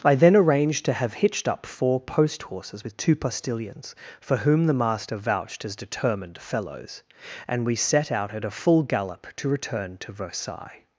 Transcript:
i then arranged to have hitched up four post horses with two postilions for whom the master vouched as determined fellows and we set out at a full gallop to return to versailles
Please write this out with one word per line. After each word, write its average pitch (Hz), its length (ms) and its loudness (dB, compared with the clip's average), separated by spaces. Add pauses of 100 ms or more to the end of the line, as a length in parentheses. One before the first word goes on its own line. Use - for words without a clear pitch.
i 147 120 6
then 170 200 8
arranged 151 500 4
to 139 80 2
have 120 200 -2
hitched - 340 0
up - 160 -4
four 127 360 0
post - 440 0
horses 98 400 -12
with - 140 -12
two 156 200 2
postilions 113 760 -6 (280)
for 131 160 0
whom 151 260 4
the 156 100 4
master 113 440 0
vouched 101 480 -4
as 98 100 -6
determined 98 640 -4
fellows 73 680 -8 (440)
and 120 180 -2
we 120 100 2
set 147 340 0
out 104 240 -2
at 107 120 -6
a 104 40 -4
full 165 320 4
gallop 101 540 -4
to 139 140 -4
return 101 480 -4
to - 160 -14
versailles - 720 -10 (160)